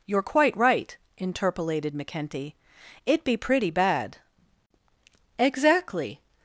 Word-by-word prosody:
"You're 200 -1 0
quite 280 -4 +3
right," 255 - +2 0.2
interpolated 170 -5 -3
McKenty. 145 -1 -8 0.5
"It 315 +3 +2
be 245 -4 +1
pretty 255 -6 +1
bad." 185 +3 0 1.2
"Exactly. 285 +8 +2
195 Hz, 95 wpm, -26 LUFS, 165-265 Hz, 1.2 s, quite